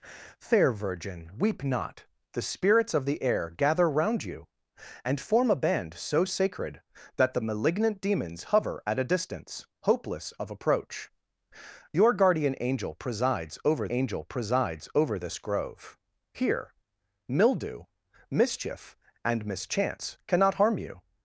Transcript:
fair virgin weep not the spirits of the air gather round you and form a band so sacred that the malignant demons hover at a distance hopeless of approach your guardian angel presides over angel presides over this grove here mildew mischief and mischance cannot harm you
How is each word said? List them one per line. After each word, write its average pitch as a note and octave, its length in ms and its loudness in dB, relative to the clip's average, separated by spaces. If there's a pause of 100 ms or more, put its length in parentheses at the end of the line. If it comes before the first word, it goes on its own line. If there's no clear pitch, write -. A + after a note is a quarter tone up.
(380)
fair F3+ 320 4
virgin F#2 680 -6
weep F#3+ 260 0
not C3 440 -4 (260)
the A#2+ 80 -2
spirits G#3+ 540 0
of C#3 100 0
the C#3+ 160 -2
air G2+ 300 0
gather D3+ 360 2
round E3 360 0
you D2+ 240 -8 (580)
and C3+ 160 0
form A#3+ 300 2
a F#3 40 6
band B2+ 380 0
so - 320 0
sacred F#3+ 560 -4 (360)
that B2+ 180 2
the B2+ 60 2
malignant E3+ 600 0
demons G#2+ 440 -2
hover A#2+ 420 0
at A2 100 0
a C3 60 0
distance B2 640 -4 (160)
hopeless F#3+ 560 0
of G#2 100 -4
approach - 600 -2 (840)
your A3 200 6
guardian E3+ 460 4
angel A#2 360 -2
presides G#2+ 680 -2
over C#3 260 2
angel A2 360 -2
presides G#2+ 680 -2
over C3 240 2
this E2+ 220 -6
grove F2+ 580 -6 (360)
here C#3 420 -2 (540)
mildew C3 560 0 (440)
mischief - 680 -2 (280)
and A#2 200 0
mischance - 840 -4
cannot F#3+ 280 4
harm G#3 240 2
you - 220 -10 (240)